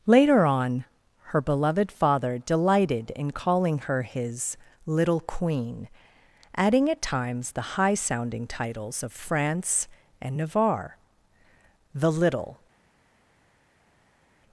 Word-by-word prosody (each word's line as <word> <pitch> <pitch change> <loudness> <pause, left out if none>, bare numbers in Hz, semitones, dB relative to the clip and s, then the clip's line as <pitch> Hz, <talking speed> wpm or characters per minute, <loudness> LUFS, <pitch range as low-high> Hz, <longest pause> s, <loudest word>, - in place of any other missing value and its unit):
Later 255 - +8
on, 130 -2 +1 0.4
her 155 - +1
beloved 150 +8 +1
Father 125 -4 +1
delighted 165 - +2
in 145 +1 -4
calling 180 -2 +1
her 130 0 -2
his 120 +1 -5 0.3
"Little 165 +1 +2
Queen," 155 -7 -5 0.7
adding 250 +10 +4
at 320 -1 -2
times 125 -1 -3
the 125 - -7
high 195 +1 +4
sounding 120 - -2
titles 115 -1 -6
"Of 125 - -8
France 155 +5 0 0.3
and 130 +4 -6
Navarre." 190 +8 0 1.0
The 160 +3 +2
Little 170 +1 -1
150 Hz, 105 wpm, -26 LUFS, 125-180 Hz, 1.0 s, Later